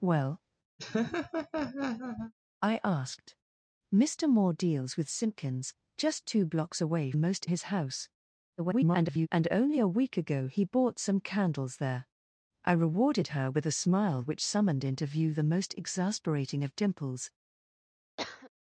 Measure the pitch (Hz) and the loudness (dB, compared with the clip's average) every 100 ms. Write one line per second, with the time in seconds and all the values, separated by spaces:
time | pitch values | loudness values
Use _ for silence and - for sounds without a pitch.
0 | 185 160 135 165 _ _ _ _ - 220 | 4 2 2 -4 _ _ _ _ -4 -2
1 | 233 339 - 330 302 320 269 269 269 226 | 0 -4 -4 -6 -4 -4 -4 -4 -4 -4
2 | 254 220 226 _ _ _ 208 226 208 156 | -8 -8 -10 _ _ _ -2 0 0 -2
3 | 127 - - _ _ _ _ _ _ 196 | -4 -10 -18 _ _ _ _ _ _ 4
4 | 294 - 311 233 185 160 180 147 127 - | 4 2 2 4 4 2 0 0 -2 -4
5 | 151 - 220 - 139 127 131 - _ - | -4 -2 -4 -2 -4 -4 -6 -14 _ -2
6 | 302 - - 220 165 160 156 - 156 165 | -2 -2 -2 0 2 0 -2 -2 0 0
7 | 139 151 170 196 - 175 - 196 135 - | 0 2 2 0 -2 -4 -2 -2 -2 -6
8 | - _ _ _ _ - 170 220 170 175 | -12 _ _ _ _ -4 0 2 4 4
9 | 165 151 160 175 156 190 269 302 202 196 | 2 0 0 2 2 2 2 2 2 2
10 | 262 - 156 139 131 208 190 254 247 - | 0 -2 -2 -2 0 0 0 2 2 0
11 | - 196 - 196 185 143 131 - 135 127 | 0 0 0 0 0 0 -4 -4 -4 -4
12 | - _ _ _ _ _ - 170 165 170 | -8 _ _ _ _ _ 2 4 2 2
13 | 269 226 156 143 131 143 151 - 175 185 | 2 2 0 -2 0 0 -2 0 2 2
14 | 208 131 123 156 - 208 208 135 135 131 | 2 0 -2 -4 -2 2 2 2 -2 -2
15 | 143 151 160 151 151 175 190 - 165 185 | -2 0 0 2 2 2 -2 -8 -6 -2
16 | 185 220 170 147 135 143 139 - 208 - | -2 -2 -2 -2 -2 -2 -4 0 0 0
17 | 139 127 - _ _ _ _ _ _ _ | -6 -6 -10 _ _ _ _ _ _ _
18 | _ - - - 269 _ _ | _ -10 -10 -12 -20 _ _